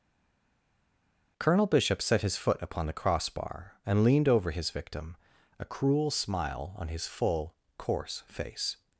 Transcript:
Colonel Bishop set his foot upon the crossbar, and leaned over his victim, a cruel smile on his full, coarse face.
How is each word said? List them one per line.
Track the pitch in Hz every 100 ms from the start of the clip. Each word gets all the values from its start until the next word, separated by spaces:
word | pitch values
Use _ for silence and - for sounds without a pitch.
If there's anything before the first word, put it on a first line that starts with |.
| _ _ _ _ _ _ _ _ _ _ _ _ _ _
Colonel | - 180 208
Bishop | 151 - 95
set | - 110
his | 101 -
foot | - -
upon | - - 78
the |
crossbar, | - 98 87 - - - - 87 _ -
and | 101 113
leaned | 143 143
over | 117 87
his | 80 82
victim, | - - 82 80 87 _ _ _ _
a | 101
cruel | - 139 147 151
smile | - - 92 73 65 80 95
on | 78
his | 82 -
full, | - 113 82 78 _ _ -
coarse | - 90 - - -
face. | - - - - - _